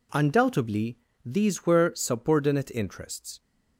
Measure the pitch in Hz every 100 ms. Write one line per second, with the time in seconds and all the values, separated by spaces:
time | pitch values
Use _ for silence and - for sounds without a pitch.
0 | _ 143 147 226 254 202 113 104 113 117
1 | _ _ 123 147 214 170 - 170 170 -
2 | - 120 - 156 147 143 - 120 95 -
3 | 85 - - - _ _ _